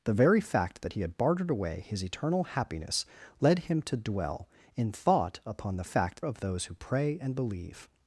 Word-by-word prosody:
The 115 - +3
very 170 - +8
fact 95 - -1
that - - -6
he - - -3
had 85 +1 -5
bartered 175 +1 +2
away 90 - -2
his 105 -3 -4
eternal 155 - 0
happiness 80 - -2 0.3
led 170 +6 +7
him 165 -1 0
to 135 - -2
dwell 105 -5 -4 0.3
in 115 -3 0
thought - - +3
upon 100 -3 -5
the 90 - -5
fact 90 +1 -1
of 145 -8 -4
those 90 -2 -2
who 85 - -12
pray 145 - -1
and 130 -1 -3
believe. 110 -9 -6
115 Hz, 195 wpm, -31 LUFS, 95-150 Hz, 0.3 s, very